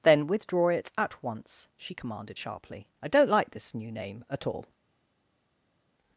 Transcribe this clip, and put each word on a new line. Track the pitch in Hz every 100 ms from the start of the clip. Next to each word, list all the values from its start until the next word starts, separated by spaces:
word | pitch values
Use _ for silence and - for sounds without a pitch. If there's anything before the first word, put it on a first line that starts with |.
"Then | 165 151
withdraw | 147 214 - 180 175
it | 170 - -
at | 208 -
once!" | 127 110 - - - _
she | -
commanded | - 117 104 107 98
sharply. | 113 98 - - - _
"I | 147
don't | 277 285
like | 208 -
this | - -
new | 117 113
name | 110 101 107 -
at | 139 127
all." | - - _ _ _ _ _ _ _ _ _ _ _ _ _ _